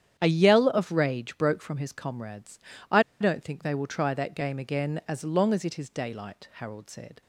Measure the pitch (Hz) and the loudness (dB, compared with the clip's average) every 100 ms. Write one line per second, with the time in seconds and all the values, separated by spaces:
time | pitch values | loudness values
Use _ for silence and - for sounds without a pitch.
0 | _ _ 170 165 196 220 254 208 180 160 | _ _ 2 6 8 8 6 0 0 0
1 | 139 127 117 - 151 151 - 147 143 - | 0 -2 -8 0 0 0 -6 -8 -8 -8
2 | 139 123 110 104 - - - - - 196 | -10 -8 -10 -12 -16 -20 -20 -20 2 2
3 | 226 _ 208 156 - 143 151 139 139 - | 2 _ 0 0 -6 -6 -4 -2 -4 -2
4 | 143 135 139 - 143 135 131 143 143 156 | 0 0 -4 -4 -4 -6 -4 -2 -2 -4
5 | - 147 156 170 208 202 175 - 143 - | -6 -8 0 2 2 2 -2 -8 -8 -6
6 | 120 107 101 - - - 113 107 104 - | -6 -8 -10 -12 -20 -12 -12 -12 -16 -18
7 | 113 - | -18 -20